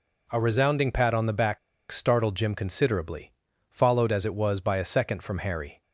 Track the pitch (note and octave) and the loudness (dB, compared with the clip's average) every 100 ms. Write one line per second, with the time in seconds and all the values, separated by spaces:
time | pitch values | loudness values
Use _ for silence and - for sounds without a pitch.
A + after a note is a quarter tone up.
0 | _ _ _ A#2 A2+ A2 C#3 D3 C3+ - | _ _ _ 0 2 2 2 2 0 2
1 | A#2+ A2+ A2+ G#2+ A2 - _ _ - - | 2 2 0 0 0 -2 _ _ -8 -2
2 | - A#2+ A2 F#2+ A2 G2+ G2 - C3 G2 | 2 2 2 0 -4 -2 -4 0 0 0
3 | D#2+ D#2 - _ _ _ _ - B2+ A#2+ | -4 -10 -12 _ _ _ _ 2 2 4
4 | A#2 G2+ F2+ G2 G#2+ G2+ G#2 F#2+ F#2 C3+ | 2 2 0 0 -2 0 -2 -2 0 0
5 | A#2+ G2 - F#2+ G2 E2+ D2 - _ | 0 -6 -6 -6 -4 -6 -8 -16 _